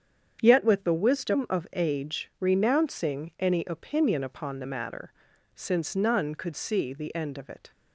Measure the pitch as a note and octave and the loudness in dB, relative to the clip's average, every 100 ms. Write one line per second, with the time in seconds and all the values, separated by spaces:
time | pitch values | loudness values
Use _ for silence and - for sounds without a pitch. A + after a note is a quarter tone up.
0 | _ _ _ - A3 A#3+ A3 G3 F3 E3 | _ _ _ 4 6 8 6 4 2 2
1 | G#3+ C#4 - C#4 B3+ F3+ D#3+ F3 E3 C#3+ | 2 2 0 -2 0 -2 -2 -2 0 -2
2 | D3 - - _ F#3 F#3+ A3 C#4+ E4 - | -4 -8 -10 _ 0 2 4 2 0 -2
3 | D#3 C#3 D#3+ - F#3 F3 - E3 - D4+ | -4 -2 -8 -4 0 0 -2 -8 -4 0
4 | D4 D3 C3 - C#3+ C3+ C3 C3 A#2 - | 2 2 -2 -6 -8 -6 -6 -6 -6 -8
5 | - _ _ _ _ - - F3+ D#3 F#3+ | -14 _ _ _ _ -18 -2 -2 0 0
6 | A3 A#3 D3+ D3+ F3 D3+ - G#3+ B2+ C#3 | 2 2 -2 -4 -8 -8 -2 -2 -2 -6
7 | D3+ E3 D3+ C#3 C3+ - - _ _ | -6 -4 -6 -8 -12 -16 -16 _ _